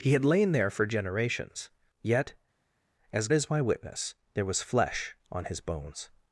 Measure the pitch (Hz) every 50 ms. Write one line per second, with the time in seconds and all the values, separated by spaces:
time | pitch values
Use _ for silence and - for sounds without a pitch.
0 | - 131 143 135 135 139 160 196 214 196 165 127 98 101 - - 107 107 117 107
1 | 98 92 92 107 117 120 - - - - _ - - - _ _ _ _ _ _
2 | - 107 113 131 143 - - _ _ _ _ _ _ _ _ _ _ _ _ _
3 | _ _ - 107 110 110 156 156 143 - 156 151 135 110 - - - - - -
4 | - - - _ _ _ _ 107 98 95 95 - - - - 120 - - - -
5 | - - - _ _ _ - 90 85 - 90 - _ - 82 76 71 76 76 -
6 | - - - _ _ _